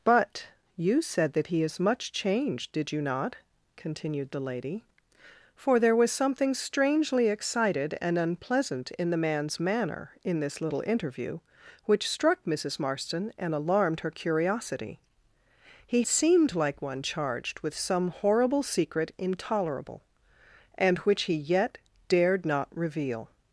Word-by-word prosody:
"But, 235 -1 +4 0.3
you 200 - +2
said 160 - 0
that 155 -1 0
he 165 -2 0
is 155 0 -2
much 210 +7 +1
changed 200 - -1
did 155 -2 -3
you 150 0 -2
not?" 135 -2 -2 0.4
continued 155 -3 -6
the 145 - -5
lady; 135 - -6 0.7
for 260 -3 +4
there 230 -1 +6
was 235 0 +5
something 270 0 +1
strangely 275 -2 +2
excited 205 - 0
and 175 0 0
unpleasant 170 - -1
in 175 -1 -1
the 170 -1 +1
man's 150 -1 -1
manner, 200 +5 -2
in 175 -4 -1
this 145 -1 -4
little 155 -3 -2
interview, 155 - -3 0.5
which 210 -1 +3
struck 330 +4 +2
Missus 150 -2 -2
Marston, 165 +8 -3
and 175 -4 -3
alarmed 165 +2 +2
her 160 - -4
curiosity. 170 +8 -2 0.8
He 240 0 +2
seemed 320 - +6
like 150 -4 0
one 135 -1 -6
charged 140 -5 -3
with 155 -1 -5
some 180 -2 0
horrible 235 - +3
secret 160 - -1
intolerable, 185 - -3 0.7
and 185 -1 +4
which 205 +3 +3
he 175 - 0
yet 175 - +1 0.3
dared 180 0 +4
not 145 -2 -1
reveal. 150 -9 -4
175 Hz, 140 wpm, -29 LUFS, 150-220 Hz, 0.8 s, there